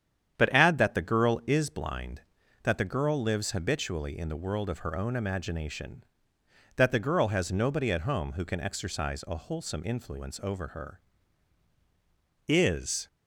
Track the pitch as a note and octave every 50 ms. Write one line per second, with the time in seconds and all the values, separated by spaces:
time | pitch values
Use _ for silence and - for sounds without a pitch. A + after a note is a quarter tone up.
0 | _ _ _ _ _ _ _ - A#2+ - - C3 D#3 F3 E3+ B2 A#2 - - G2
1 | E2 - A2+ A2+ A#2 A#2+ A#2 A2+ - A#2+ C#3 D#3 D3+ D3 - - D2+ D#2 C2 B1+
2 | B1 B1 B1+ - - _ _ _ _ _ _ _ - A2+ A2 - G#2+ F2+ - B2+
3 | C#3+ D3+ D3+ C#3+ A2+ A2 A2 G#2 G#2 - - F#2+ E2 G#2+ D3+ D#3 - - F#2 D#2
4 | D2 C#2+ - - E2+ D#2 D#2 D2 F2 F#2+ G2+ G#2+ G#2 F#2 E2 - - E2 D#2+ E2
5 | G2 A#2 B2 B2 G#2+ G2 F#2+ F#2+ E2+ - E2+ E2 D#2 D2+ - - - - - -
6 | - _ _ _ _ _ _ _ _ _ _ _ _ _ - - B2+ B2+ - A#2
7 | G2+ C#3 E3+ F#3 C3+ G#2 G#2+ F#2+ F2 - F#2 F#2+ A2+ C3+ C#3+ D#3 C#3+ A#2 F2+ D#2+
8 | D#2+ A#2+ C#3+ G2 D2 C#2 C#2 F#2 F2 - - F2 - G2 - - - G2 - -
9 | D#2 C#2+ C#2 C#2 - - F2 D#2+ - - E3 E3 - - - D#2+ E2+ F#2+ A#2+ A#2+
10 | - - C#2+ C#2 C#2 C2+ - - - G2 G2 F#2 D#2+ - - - C#2+ D2 - -
11 | _ _ _ _ _ _ _ _ _ _ _ _ _ _ _ _ _ _ _ _
12 | _ _ _ _ _ _ _ _ _ - C#3+ F3 F3+ G#2 E2 C2+ B1+ - - -
13 | - _ _ _ _